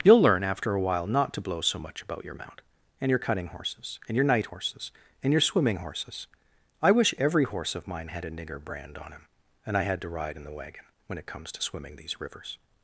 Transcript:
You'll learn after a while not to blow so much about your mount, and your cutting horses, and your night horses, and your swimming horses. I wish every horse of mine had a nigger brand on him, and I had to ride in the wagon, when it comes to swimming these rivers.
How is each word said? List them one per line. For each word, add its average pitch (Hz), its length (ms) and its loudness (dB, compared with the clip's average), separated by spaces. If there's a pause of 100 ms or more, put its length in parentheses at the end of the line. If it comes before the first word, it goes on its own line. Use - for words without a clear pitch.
You'll 220 180 12
learn 98 220 8
after 98 300 -2
a 98 80 2
while 90 240 2
not 127 280 0
to - 80 -8
blow 90 200 -4
so - 160 0
much 78 240 -10
about - 240 -10
your 76 80 -10
mount, - 280 -16 (380)
and 135 120 0
your 127 80 4
cutting 92 280 -2
horses, - 600 -10
and 110 80 -2
your 135 100 4
night 120 220 4
horses, - 460 -10 (300)
and 139 120 2
your 156 80 4
swimming 123 360 2
horses. - 500 -10 (540)
I 175 100 6
wish 233 260 4
every 151 260 4
horse 92 320 -4
of 87 120 -8
mine 82 200 -6
had 85 160 -8
a 80 80 -6
nigger 78 320 -10
brand 73 340 -12
on 76 140 -10
him, 76 140 -18 (400)
and 104 100 0
I 95 60 4
had 92 200 0
to 90 80 -6
ride 78 280 -4
in 73 80 -14
the 76 80 -10
wagon, 71 300 -12 (240)
when 90 100 -6
it 76 80 -12
comes - 260 -12
to - 100 -10
swimming 73 360 -8
these 78 220 -12
rivers. - 380 -12 (260)